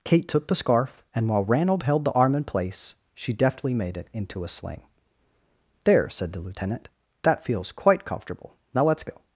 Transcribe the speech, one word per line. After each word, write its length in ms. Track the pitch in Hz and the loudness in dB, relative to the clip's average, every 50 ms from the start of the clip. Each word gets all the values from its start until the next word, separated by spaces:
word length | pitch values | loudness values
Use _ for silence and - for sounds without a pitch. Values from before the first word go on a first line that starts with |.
| _ | _
Kate 240 | - 165 170 - | 4 2 2 2
took 200 | - - 151 - | 2 -2 -2 0
the 80 | - - | 0 -2
scarf, 480 | - - - 120 117 135 - - - _ _ _ | -2 2 2 2 2 2 -2 -8 -20 _ _ _
and 160 | 120 113 110 | -2 0 2
while 140 | 110 104 98 | 2 0 2
Ranald 400 | 101 117 139 170 185 190 185 127 | 2 2 2 2 0 0 0 0
held 220 | 139 147 151 147 | 0 0 0 0
the 60 | - | 0
arm 240 | - 123 127 131 139 | 4 4 4 4 4
in 80 | 147 147 | -2 -4
place 520 | - - 95 90 92 95 - - - - _ _ _ _ | -2 -4 -4 -4 -2 -4 -6 -6 -8 -8 _ _ _ _
she 200 | - - - 113 | -10 -6 -6 0
deftly 400 | 101 131 131 - - - 135 127 | 2 2 2 2 -2 -6 -4 -2
made 240 | 117 98 90 90 | -2 -2 -4 -6
it 120 | 90 85 _ - | -10 -12 _ -8
into 300 | 113 101 - - 95 87 | -10 -8 -8 -8 -8 -6
a 40 | |
sling. 340 | 85 - - - 90 - - - _ _ _ _ _ _ _ _ _ _ _ _ _ _ _ _ _ _ _ _ | -6 -6 -8 -8 -10 -12 -12 -18 _ _ _ _ _ _ _ _ _ _ _ _ _ _ _ _ _ _ _ _
"There," 260 | 202 202 127 78 - | 6 6 6 4 0
said 240 | - - 95 82 85 | -4 -6 -6 -6 -6
the 60 | 87 | -8
lieutenant, 500 | 85 90 92 - 95 95 110 - _ - _ _ _ _ _ _ - | -10 -10 -8 -6 -4 -4 -4 -6 _ -20 _ _ _ _ _ _ 0
"that 220 | 160 156 - - | 0 0 0 -2
feels 260 | - 117 95 90 - | -4 -4 -4 -4 -8
quite 340 | - - - 196 196 - - | -12 2 4 4 4 4 -2
comfortable. 500 | - - - - - - - - - _ _ _ _ - | -8 -10 -10 -8 -12 -12 -12 -12 -20 _ _ _ _ -2
Now 100 | 123 143 | 0 2
let's 200 | 156 156 - - | 2 0 -2 -6
go." 180 | - - - _ _ _ | -14 -16 -16 _ _ _